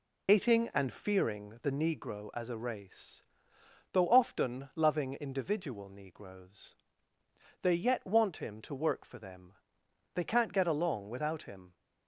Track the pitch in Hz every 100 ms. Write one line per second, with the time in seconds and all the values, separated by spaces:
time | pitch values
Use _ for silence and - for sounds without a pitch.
0 | _ _ - 208 - 233 233 - 135 -
1 | - 202 131 104 104 117 147 135 165 143
2 | 131 104 107 117 117 113 120 107 98 -
3 | - - _ _ _ _ - - _ 185
4 | 180 247 233 - 131 127 135 - 156 147
5 | 135 135 139 135 123 208 151 104 98 98
6 | 98 - 98 95 92 104 - _ _ _
7 | _ _ _ _ - _ 180 175 214 254
8 | - 220 214 - 123 107 - 135 156 139
9 | - 110 101 92 90 95 _ _ _ _
10 | _ - 175 240 226 190 175 147 170 113
11 | 101 123 151 160 - 98 90 _ _ _